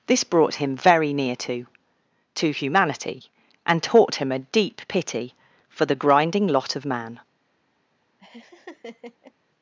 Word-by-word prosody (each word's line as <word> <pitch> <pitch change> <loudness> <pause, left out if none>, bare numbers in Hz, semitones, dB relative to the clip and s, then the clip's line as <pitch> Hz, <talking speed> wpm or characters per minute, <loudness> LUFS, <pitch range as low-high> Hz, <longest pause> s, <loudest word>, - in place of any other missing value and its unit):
This 250 0 +3
brought 165 -3 +2
him 140 -2 -4
very 160 0 +4
near 135 -3 -2
to 125 -1 -7 0.7
to 160 -3 0
humanity 145 +7 -1 0.4
and 170 -1 +1
taught 230 -2 +5
him 140 -3 -4
a 130 - -2
deep 185 +10 -2
pity 160 -9 -5 0.4
for 155 - -2
the 145 - 0
grinding 150 +9 +3
lot 135 -3 -1
of 145 - -9
man. 120 -3 -7
145 Hz, 125 wpm, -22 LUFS, 130-170 Hz, 0.7 s, taught